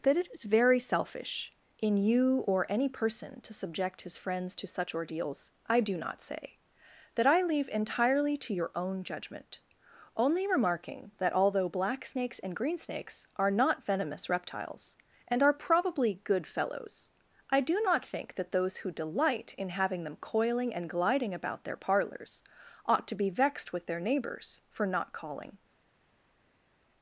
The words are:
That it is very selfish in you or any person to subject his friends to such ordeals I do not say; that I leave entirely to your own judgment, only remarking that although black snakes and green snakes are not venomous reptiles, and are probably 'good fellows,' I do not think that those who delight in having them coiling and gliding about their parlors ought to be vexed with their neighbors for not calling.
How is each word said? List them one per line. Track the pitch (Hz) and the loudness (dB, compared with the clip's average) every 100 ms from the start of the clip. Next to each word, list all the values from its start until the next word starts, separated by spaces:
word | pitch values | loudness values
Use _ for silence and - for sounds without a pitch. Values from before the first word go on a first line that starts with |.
That | 269 311 | 4 4
it | 359 | 0
is | - | -6
very | 214 220 247 254 | 2 4 6 4
selfish | - 175 175 - - - - _ _ _ | 4 0 0 -6 -6 -8 -8 _ _ _
in | 214 202 | 2 4
you | 202 240 262 262 - | 4 4 4 2 2
or | 190 - | 2 2
any | 208 269 | 0 0
person | - 220 - - - | 0 -2 -2 -8 -12
to | - | -10
subject | 214 175 165 185 - | -6 -6 -2 -4 -4
his | - - | -8 -6
friends | 190 185 185 | -4 -4 -4
to | - 190 | -6 -6
such | - 175 | -4 -4
ordeals | 165 165 160 156 139 - _ - | -4 -4 -4 -4 -4 -8 _ 0
I | 233 | 2
do | 208 | 2
not | 180 - - | -2 -4 -8
say; | - - - _ _ _ - - - | -8 -8 -10 _ _ _ -20 -20 -6
that | - 240 | 2 6
I | 349 | 6
leave | 359 302 277 | 4 0 0
entirely | 214 214 - 240 277 294 285 | -2 -2 2 4 4 2 -2
to | - | -2
your | 180 170 | -2 -2
own | - 185 190 | -2 -2 -4
judgment, | 180 156 - - - - _ _ _ - - - | -6 -8 -8 -12 -14 -20 _ _ _ -20 -10 0
only | 254 349 392 | 2 2 2
remarking | 349 190 175 - - 202 _ | 4 4 0 -4 -12 -14 _
that | 185 | 2
although | 185 196 196 185 | 4 4 4 0
black | 180 190 269 | 0 0 0
snakes | - 254 247 - | -2 -2 -2 -2
and | 190 | -4
green | 175 269 339 | -2 -2 -2
snakes | - 156 - - - | -4 -8 -6 -8 -6
are | - 196 | 0 2
not | 196 285 - | 4 2 2
venomous | - 196 165 170 - | -2 -2 -2 -6 -2
reptiles, | 180 - 107 - - - - _ _ - | -2 -2 -8 -8 -4 -4 -6 _ _ -4
and | 247 | 4
are | 277 | 4
probably | 285 - 339 359 285 233 | 4 2 2 2 0 0
'good | 180 - 190 160 | 0 0 0 0
fellows,' | - - - - - - _ _ _ _ | -4 -2 -4 -8 -8 -10 _ _ _ _
I | 277 | 2
do | 269 359 | 2 0
not | 440 302 | 2 0
think | - 170 - | -2 -8 -8
that | - 180 | -6 -2
those | 185 185 - | 0 0 -2
who | 185 | -6
delight | 165 160 180 302 240 - | -4 -4 0 0 0 -8
in | - 185 | -8 -6
having | 180 190 180 | -2 -2 0
them | 160 | -6
coiling | 147 - 220 233 240 247 | -10 -2 0 2 0 -2
and | 170 170 | -4 -4
gliding | 175 180 269 226 | 0 2 2 0
about | 175 - - | -4 -6 -8
their | - - | -8 -6
parlors | - 196 - - - - - - - - - | 2 2 2 -6 -10 -10 -12 -20 -20 -8 2
ought | 226 - | 2 2
to | |
be | 190 196 | -2 0
vexed | 180 277 277 - | 2 2 2 -6
with | 180 | -6
their | - 170 | -4 -4
neighbors | 180 277 - - - - _ | 0 0 -2 -6 -6 -6 _
for | - 202 | -2 0
not | 180 - | 0 -4
calling. | - 156 143 - 196 _ _ _ _ _ _ _ _ _ _ _ _ _ _ | -8 -8 -8 -10 -16 _ _ _ _ _ _ _ _ _ _ _ _ _ _